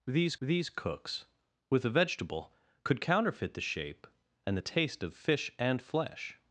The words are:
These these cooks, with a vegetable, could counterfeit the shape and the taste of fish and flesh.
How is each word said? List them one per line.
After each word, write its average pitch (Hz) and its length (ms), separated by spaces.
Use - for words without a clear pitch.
These 160 340
these 165 280
cooks, - 580
with 127 160
a 117 40
vegetable, 110 640
could 123 180
counterfeit 180 540
the - 60
shape - 480
and 98 140
the 92 40
taste - 440
of 85 100
fish - 460
and 127 220
flesh. - 560